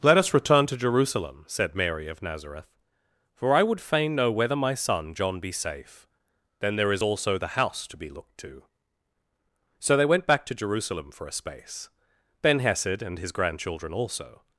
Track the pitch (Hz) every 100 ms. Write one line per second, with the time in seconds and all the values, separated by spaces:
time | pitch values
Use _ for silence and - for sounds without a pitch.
0 | 143 180 180 143 - 143 139 127 123 123
1 | 135 113 78 69 78 - 90 82 90 80
2 | 78 78 90 78 73 76 - _ _ _
3 | _ _ _ _ 123 147 220 220 - 156
4 | 156 147 123 110 120 143 131 135 - 92
5 | 78 80 95 92 92 90 85 71 - -
6 | _ _ _ _ _ _ 104 107 101 98
7 | 107 104 - 95 85 - 123 - - 80
8 | 76 - - - 73 65 _ _ _ _
9 | _ _ _ _ _ _ _ _ - 139
10 | 147 175 180 143 - 120 104 107 - 87
11 | 71 - 76 - - 69 - - - _
12 | _ _ _ _ 156 143 123 95 95 95
13 | 101 87 90 - 87 78 90 80 80 92
14 | 120 - 64 - _